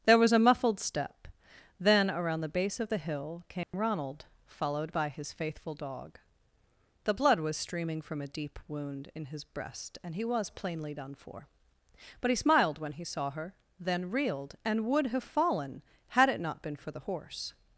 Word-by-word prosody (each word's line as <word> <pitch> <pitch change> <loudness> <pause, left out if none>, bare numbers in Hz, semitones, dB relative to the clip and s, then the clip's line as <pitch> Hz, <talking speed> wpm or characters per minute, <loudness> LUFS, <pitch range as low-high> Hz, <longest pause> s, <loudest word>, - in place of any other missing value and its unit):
There 225 +1 +11
was 230 0 +7
a 230 - +9
muffled 235 -3 +6
step, - - -4 0.5
then 200 +1 +7
around 165 -3 -1
the 155 - -3
base 185 +7 -1
of 225 -2 -2
the 220 - +1
hill 160 0 -6
came 180 0 -6
Ronald, 170 -10 -2 0.2
followed 150 +1 -3
by 155 -4 0
his 145 +1 -8
faithful 160 0 -6
dog. 135 -3 -9 0.9
The 210 - +2
blood 265 - +6
was 155 0 -2
streaming 165 -1 -3
from 155 -1 -7
a 140 - -6
deep 145 +1 -8
wound 145 -2 -7
in 155 0 -8
his 150 +1 -9
breast, - - -9
and 170 -2 -8
he 220 +4 -2
was 230 -4 0
plainly 160 -6 -6
done 140 -1 -10
for; - - -16 0.7
but 245 - +3
he - - +4
smiled 250 - +5
when 150 -1 -6
he 175 - -10
saw 140 -4 -3
her, 160 +6 -8 0.2
then 180 -1 -2
reeled, 225 - -1
and 220 0 +1
would 280 +3 +3
have 255 +1 -2
fallen 205 - 0 0.3
had 260 +2 +9
it - - 0
not 160 -2 -5
been 150 -3 -7
for 150 +2 -10
the 155 0 -11
horse. - - -6
165 Hz, 190 wpm, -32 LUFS, 150-220 Hz, 0.9 s, There